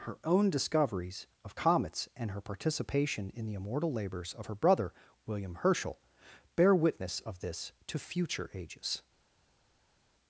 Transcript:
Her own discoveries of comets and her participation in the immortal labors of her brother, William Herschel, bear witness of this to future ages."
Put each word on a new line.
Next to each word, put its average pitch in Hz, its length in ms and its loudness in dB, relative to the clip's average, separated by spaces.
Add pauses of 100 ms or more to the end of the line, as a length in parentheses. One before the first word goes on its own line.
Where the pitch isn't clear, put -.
Her - 220 -10
own 190 260 4
discoveries 123 760 0 (180)
of - 100 -12
comets 160 600 2
and 113 160 -4
her 101 80 -6
participation 139 960 -2
in 117 100 -6
the 107 100 -4
immortal 120 360 -2
labors 95 420 -4
of 113 140 -8
her 110 100 -6
brother, 135 380 4 (340)
William 101 280 -4
Herschel, - 480 0 (520)
bear 190 220 8
witness 151 440 2
of 101 200 -10
this - 320 -6 (140)
to - 120 -4
future - 540 -4
ages." - 520 -8 (1300)